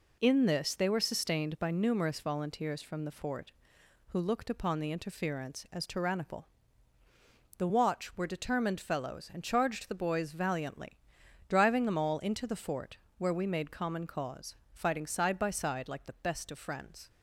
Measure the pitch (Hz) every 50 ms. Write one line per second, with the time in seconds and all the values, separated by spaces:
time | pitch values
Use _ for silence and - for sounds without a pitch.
0 | _ _ - _ 226 247 262 277 262 196 151 135 147 - - - 190 190 208 226
1 | - - 233 - - - 165 156 151 151 156 - 175 165 165 175 202 233 240 208
2 | 170 156 151 - - 156 147 147 151 147 - - 156 156 147 143 - - 160 156
3 | 151 147 - - - 147 135 - - - _ _ _ _ - - - - - _
4 | _ - - 185 175 185 226 - - - 233 - - 180 160 156 151 151 156 175
5 | - 202 - - 185 156 143 135 131 131 143 - - - - 180 - - - 185
6 | 175 180 190 185 156 _ - - - _ _ _ _ _ _ - _ _ _ _
7 | - - _ - - - - _ _ _ - - 180 175 196 233 247 208 - -
8 | - - - - 180 165 185 - - - 247 247 233 208 185 - - - 170 143
9 | 127 127 - - - - - 180 - - - 240 262 262 220 - - - 202 180
10 | 180 170 165 165 165 147 151 160 180 190 185 165 151 139 - - - - - _
11 | _ - - - - - - - - - 190 190 202 226 233 254 247 226 185 156
12 | 156 156 156 - - 202 214 - - 226 214 - - - 147 131 - - - -
13 | - - _ - 180 180 170 170 190 196 185 160 156 - - - 180 165 165 165
14 | 170 - - 156 139 123 135 - - - - - _ - - - - 170 160 156
15 | 151 - - - 175 185 196 185 214 208 185 - - 151 131 131 127 - 139 143
16 | - - - _ - 180 156 - - - 147 - - - 147 131 - - - -
17 | - - _ _